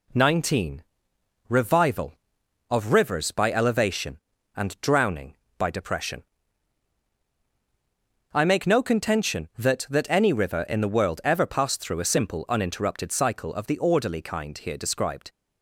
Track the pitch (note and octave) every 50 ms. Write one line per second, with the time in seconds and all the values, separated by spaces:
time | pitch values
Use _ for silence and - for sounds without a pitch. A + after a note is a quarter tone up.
0 | _ _ - B2 B2+ C#3+ D#3+ E3+ D3 - E3 A#2+ F2+ D2 C#2 C#2+ - _ _ _
1 | _ _ _ _ _ _ _ _ _ _ A#2 B2+ A#2+ - E3 E3+ E3+ D3 G#2+ -
2 | D#2+ - _ _ _ _ _ _ _ _ _ _ _ _ B2 A#2 G#2 G#2+ D#3 A3+
3 | G#3 - G2 D#2+ - - - - G#2+ A2+ - A2 A#2 A#2+ A2+ B2 A2+ G2 - -
4 | - D2+ C#2 - _ _ _ _ _ _ _ G#2+ G2+ F#2+ - _ - - C#3+ C#3+
5 | B2+ G#2 F2 D2 C2+ C#2 - _ _ _ _ _ F#2+ F2 D#2+ F#2+ - - G2 D#2
6 | - - - - _ _ _ _ _ _ _ _ _ _ _ _ _ _ _ _
7 | _ _ _ _ _ _ _ _ _ _ _ _ _ _ _ _ _ _ _ _
8 | _ _ _ _ _ _ - D3 D3+ F3 F#3+ F#3+ - F3 G#3 B3 B3 - A#3+ G#3+
9 | - - G#3+ A3 G#3 - - F2 D#2 - _ - A2 C3 C3 B2+ - - C#3 D3
10 | D3 - D#3 F#3+ A3 G#3 D3 G#2+ G2 F2 - E2 - - - G#2+ G#2+ G2+ G2+ A2+
11 | G#2+ F2+ D#2+ - - C3+ E3 F3+ D3+ - - C3+ C#3 C3 - - - - F2+ E2
12 | F2 - - D3+ A2+ - - E2 C#2+ - A#2+ A2 G2 F2+ - - G2+ F#2+ - -
13 | F#2+ F2 - - C3+ B2 A2 - - D#2+ - - G#2+ - D3+ - - E3+ E3+ D3+
14 | A2+ G2+ E2 D#2+ D#2 - - D#2+ D2+ D2 D2 - - F2+ D2+ C2+ - - - -
15 | G#2+ E2 C#2+ - _ - _ _ _ _ _ _